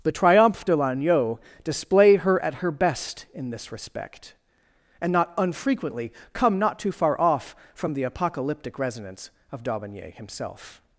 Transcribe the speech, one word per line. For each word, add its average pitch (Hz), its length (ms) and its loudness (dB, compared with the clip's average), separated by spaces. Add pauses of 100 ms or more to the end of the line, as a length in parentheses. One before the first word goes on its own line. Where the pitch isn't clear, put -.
The 160 80 2
Triomphe 196 540 6
de 175 120 2
l'Agneau 135 640 0 (240)
display 196 520 4
her 185 260 0
at 156 140 -6
her 170 160 -4
best - 640 -4
in 127 160 -8
this 113 220 -12
respect, - 640 -14 (680)
and 175 100 -2
not 170 260 2
unfrequently 156 760 -2 (220)
come 214 240 2
not 208 220 -2
too 196 120 -2
far - 280 0
off 156 360 0 (180)
from 160 200 -6
the 135 100 -4
apocalyptic 143 760 -6
resonance 110 520 -8 (220)
of 117 120 -12
d'Aubigné 101 500 -8
himself. - 680 -14 (160)